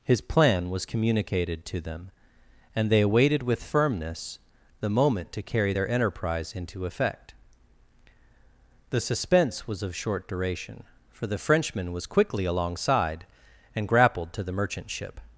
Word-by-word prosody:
His 125 -3 +3
plan 110 - +4
was 95 0 -3
communicated 95 -7 -1
to 90 - -5
them, 80 +3 -10 0.7
and 110 -1 +1
they 110 -1 +6
awaited 125 +7 +4
with 120 -2 -1
firmness, 110 - -1 0.4
the 105 - -2
moment 120 -5 +2
to 105 - -7
carry 100 -2 0
their 95 +3 -1
enterprise 85 -9 -1
into 90 +1 -8
effect. 90 - -3 1.6
The - - +1
suspense 175 -11 +2
was 105 -5 -6
of 90 -4 -5
short - - -4
duration, 90 -1 -5 0.3
for - - -7
the 105 -1 -3
Frenchman 150 - +1
was 90 +1 -6
quickly 200 - +2
alongside, 85 -1 0 0.5
and 105 -2 -3
grappled 115 -9 +5
to 100 - -4
the 90 -1 -7
merchant 100 +1 -4
ship. - - -7
100 Hz, 145 wpm, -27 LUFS, 90-115 Hz, 1.6 s, they